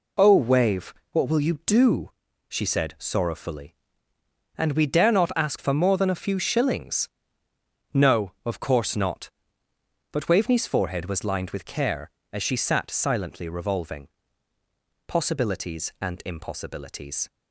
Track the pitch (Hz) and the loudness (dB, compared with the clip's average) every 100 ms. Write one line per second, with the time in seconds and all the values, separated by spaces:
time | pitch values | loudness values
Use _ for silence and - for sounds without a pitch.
0 | _ - 202 196 117 127 117 92 - - | _ 4 8 8 6 4 4 2 -4 -20
1 | _ 165 131 156 147 160 - 214 254 120 | _ -2 0 0 0 -2 2 4 4 2
2 | 82 _ _ _ _ - 104 92 80 - | -4 _ _ _ _ -6 -2 -2 -4 -6
3 | - 104 87 80 - 76 71 _ _ _ | -4 0 0 -2 -8 -10 -12 _ _ _
4 | _ _ _ _ _ - 160 143 151 165 | _ _ _ _ _ -4 -2 0 2 4
5 | 214 208 175 - 151 - - 143 180 190 | 4 4 2 0 -4 -4 -2 2 2 2
6 | 190 180 - 190 - 226 269 98 64 - | 0 0 -2 -2 0 0 0 -2 -4 -6
7 | - _ _ _ _ _ _ _ _ 135 | -8 _ _ _ _ _ _ _ _ 2
8 | 139 117 95 _ 120 - - 127 107 110 | 4 4 0 _ -8 -6 0 2 2 -2
9 | 95 - - _ _ _ _ _ _ _ | -2 -2 -14 _ _ _ _ _ _ _
10 | _ 151 - 175 220 247 - 123 90 90 | _ -6 2 2 4 0 2 0 0 -2
11 | 87 98 104 95 92 98 - - 127 76 | -4 -4 -2 -2 -4 -6 -8 -4 -2 -4
12 | 76 _ _ 104 - 127 - 151 - - | -8 _ _ -6 -4 -4 -2 -2 -2 -4
13 | 147 117 90 - 85 85 95 95 82 76 | -2 -2 -4 -8 -6 -4 -2 -2 -4 -10
14 | 71 _ _ _ _ _ _ _ _ _ | -12 _ _ _ _ _ _ _ _ _
15 | - 170 - 143 113 95 90 80 - _ | -2 -2 -2 -2 -2 -2 -6 -8 -10 _
16 | 95 87 95 82 - 80 78 73 69 - | -6 -6 -8 -8 -10 -10 -10 -10 -12 -12
17 | 71 - - _ _ | -10 -10 -10 _ _